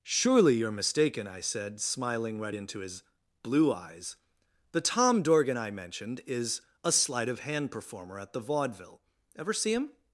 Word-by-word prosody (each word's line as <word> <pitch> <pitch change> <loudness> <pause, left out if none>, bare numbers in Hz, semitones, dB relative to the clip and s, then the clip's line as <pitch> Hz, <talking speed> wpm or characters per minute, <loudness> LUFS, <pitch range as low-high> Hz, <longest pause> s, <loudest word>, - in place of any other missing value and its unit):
"Surely 240 - +6
you're 115 -1 -1
mistaken," 115 +3 +1
I 95 -2 -13
said, 100 +3 -4
smiling 115 -1 -2
right 105 -1 -6
into 100 0 -8
his 95 -1 -10 0.4
blue 145 +5 +4
eyes. 85 0 -10 0.6
"The 170 - 0
Tom 235 +4 +4
Dorgan 150 -5 +4
I 110 -3 -5
mentioned 100 +6 -9
is 120 -3 -2 0.2
a 170 - +1
sleight 125 -8 +4
of 125 -3 -5
hand 145 -1 -4
performer 100 -3 -12
at 100 - -14
the - - -5
Vaudeville. 125 -8 -5 0.3
Ever 220 - -4
see 220 0 +1
him?" 275 +5 -2
120 Hz, 165 wpm, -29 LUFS, 100-150 Hz, 0.6 s, Surely